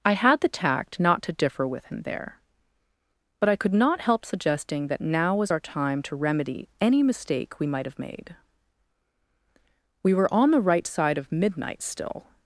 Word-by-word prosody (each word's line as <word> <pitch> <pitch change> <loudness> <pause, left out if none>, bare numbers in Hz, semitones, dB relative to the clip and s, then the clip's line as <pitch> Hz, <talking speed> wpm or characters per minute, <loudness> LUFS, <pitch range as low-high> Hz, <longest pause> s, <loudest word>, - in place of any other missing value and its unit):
I 205 0 +5
had 255 +8 +5
the 350 - +3
tact - - -2
not 175 -1 +4
to 175 - -5
differ 135 -4 -1
with 130 - -8
him - - -10
there. - - -9 1.0
But 205 - +3
I 205 - +5
could 200 0 -1
not 290 - +4
help 230 -2 +1
suggesting 150 -5 -3
that 145 - -4
now 165 +4 +1
was 205 -2 0
our 165 -2 +1
time 140 -2 -3
to 145 - -8
remedy 150 -3 -3
any 255 +7 +4
mistake 255 -4 -2
we 150 - -1
might 135 -2 -3
have 135 - -11
made. - - -12 1.7
We 190 0 +4
were 190 0 +2
on 255 +8 +6
the 300 -4 +5
right 175 -4 +2
side 150 -3 0
of 140 -1 -7
midnight 175 -1 -2
still. - - -7
175 Hz, 185 wpm, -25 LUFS, 150-210 Hz, 1.7 s, on